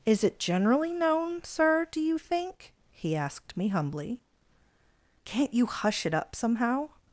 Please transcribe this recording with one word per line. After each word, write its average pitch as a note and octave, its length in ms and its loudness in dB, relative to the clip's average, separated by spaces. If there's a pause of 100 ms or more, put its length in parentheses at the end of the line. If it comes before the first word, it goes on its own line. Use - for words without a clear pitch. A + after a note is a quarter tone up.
"Is A3 200 4
it - 160 0
generally A#3 540 2
known, E4 500 0
sir, D#4+ 480 2
do - 80 -4
you D#4+ 180 0
think?" F4 560 -6 (180)
he D#3+ 240 -4
asked - 400 -6
me F#3 120 -2
humbly. D3+ 520 -4 (1040)
"Can't B3 280 -2
you A#3+ 140 4
hush - 400 -2
it D#3 80 0
up - 220 -4
somehow?" B3 540 0 (220)